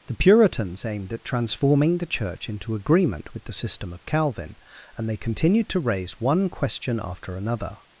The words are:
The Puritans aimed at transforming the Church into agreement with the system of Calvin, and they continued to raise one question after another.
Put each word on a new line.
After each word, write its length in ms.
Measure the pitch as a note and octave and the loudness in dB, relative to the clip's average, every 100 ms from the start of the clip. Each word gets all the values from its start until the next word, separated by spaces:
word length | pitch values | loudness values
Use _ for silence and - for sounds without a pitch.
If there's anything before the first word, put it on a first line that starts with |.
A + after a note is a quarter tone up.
| - | -8
The 80 | |
Puritans 680 | A#2+ F3+ A3+ G#3+ - F#2+ F2+ | 2 6 8 6 2 -4 -4
aimed 300 | A2+ G#2+ G2 | -6 -6 -6
at 100 | A2+ | -8
transforming 760 | - B2 A#2 - C#3 C#3+ D3+ F3 | -2 -2 0 2 4 4 4 2
the 60 | |
Church 440 | E3+ - G2 E2+ - | -2 -2 -4 -4 -8
into 260 | G#2 - | -6 -4
agreement 580 | A2 G2 E3+ E3 D#2+ - | -4 2 4 4 -2 -8
with 100 | - | -12
the 100 | - | -6
system 400 | - - - F#2+ | -4 -2 -4 -6
of 120 | F2 | -10
Calvin, 520 | - D#3 D3+ A2 D2+ - - - - - | -4 0 0 -2 -10 -14 -20 -20 -16 -6
and 120 | A2 | -4
they 80 | A2 | -2
continued 520 | A2+ A2+ E3 A3 - | -2 2 4 4 2
to 100 | F#3 | 0
raise 400 | B2+ G2 F2+ - | 0 -2 -4 -2
one 300 | A#2+ E3+ F#3+ | 0 2 0
question 500 | - C3+ - - A#2 | -2 -2 -2 -2 -4
after 340 | F2 F2+ - | -4 -8 -8
another. 420 | F#2 G#2 A#2 E2 G#2+ _ _ | -6 -4 -4 -4 -10 _ _